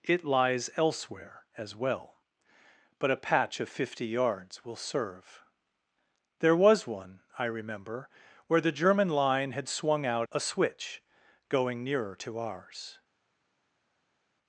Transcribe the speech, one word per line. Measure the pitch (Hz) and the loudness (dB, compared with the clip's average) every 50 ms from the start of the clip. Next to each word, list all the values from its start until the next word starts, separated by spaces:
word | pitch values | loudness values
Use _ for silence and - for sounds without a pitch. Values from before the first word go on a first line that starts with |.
| - | 2
It | - 170 175 170 | 0 0 0 2
lies | 143 135 131 127 127 127 123 120 - - | 2 2 4 4 4 2 0 -4 -4 0
elsewhere | - 160 160 - - - - 107 95 - - - - _ _ _ - | 2 2 2 2 -2 -10 -12 -12 -14 -14 -18 -18 -20 _ _ _ -12
as | 110 101 101 | -10 -10 -8
well, | 107 123 135 117 90 65 - _ _ _ _ _ _ _ _ _ _ _ - - _ _ _ _ | -4 -2 -2 -2 -2 -6 -16 _ _ _ _ _ _ _ _ _ _ _ -20 -20 _ _ _ _
but | _ - 135 | _ 0 0
a | 135 | 0
patch | - - - 165 139 120 - - - | 0 0 2 2 2 2 0 -2 -6
of | 117 - | -8 -6
fifty | - - 139 - - - 123 | -4 -4 -4 -4 -4 -8 -6
yards | 110 113 123 127 120 101 95 95 92 - - _ | -4 0 0 2 2 0 -2 -8 -16 -20 -16 _
will | 120 113 | -14 -12
serve. | - - - - 143 117 98 92 92 - - - - _ _ _ _ _ _ _ _ _ _ _ _ _ _ _ _ _ _ _ _ | -10 -10 -4 -4 -2 -4 -4 -8 -14 -18 -20 -20 -20 _ _ _ _ _ _ _ _ _ _ _ _ _ _ _ _ _ _ _ _
There | - 160 165 | 4 4 6
was | 170 190 208 220 196 - | 8 8 8 8 6 2
one, | 123 110 95 95 92 95 92 _ _ - | -6 -8 -8 -10 -14 -18 -20 _ _ -6
I | - 123 | -4 -4
remember, | 117 113 113 107 110 107 101 98 110 113 123 135 - _ - - - - - _ | -2 -2 -6 -6 -8 -10 -10 -8 -10 -10 -10 -10 -14 _ -20 -20 -20 -20 -20 _
where | _ 160 165 | _ 2 2
the | 151 165 | 2 2
German | 151 139 165 185 202 196 202 180 | -2 4 4 4 6 6 4 2
line | 156 143 139 135 131 131 135 139 | 2 2 4 4 2 2 0 -2
had | 123 143 131 - | -4 -6 -6 -6
swung | - - - 156 151 151 143 | -8 -2 0 0 0 2 0
out | 123 117 117 117 - | 0 0 0 -2 -2
a | - 147 | -2 -4
switch, | - - - 190 170 117 - - - - - - _ _ _ _ _ _ _ _ _ | -4 -2 0 0 0 0 0 -8 -14 -14 -14 -16 _ _ _ _ _ _ _ _ _
going | _ 143 135 127 123 123 120 123 | _ 0 2 2 0 -2 -4 -4
nearer | 135 143 135 110 98 95 | -2 -2 -2 -2 -4 -8
to | _ - 123 110 113 | _ -10 -8 -6 -6
ours. | 117 110 95 90 - - - - - - - - _ _ _ _ _ _ _ _ _ _ _ _ _ _ _ _ _ _ _ _ _ _ _ _ _ _ _ _ _ | -6 -6 -8 -10 -14 -16 -16 -16 -16 -16 -18 -20 _ _ _ _ _ _ _ _ _ _ _ _ _ _ _ _ _ _ _ _ _ _ _ _ _ _ _ _ _